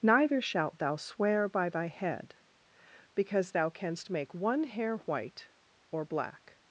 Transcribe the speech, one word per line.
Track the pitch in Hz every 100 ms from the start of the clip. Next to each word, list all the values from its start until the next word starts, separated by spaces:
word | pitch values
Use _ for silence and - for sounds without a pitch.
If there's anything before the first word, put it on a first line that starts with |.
Neither | 220 240 302 277
shalt | - 185 156 -
thou | 143
swear | 151 - - 208 214 208
by | 196 175
thy | 170 170
head, | - 180 135 - - _ _ _ - - - -
because | - 196 202 185
thou | 175 160
canst | - 180 170 -
make | 170 143
one | 175 202 277
hair | 302 214 226 226
white | - 143 113 - - _ _ _ _
or | 160
black. | 156 156 127 - - - _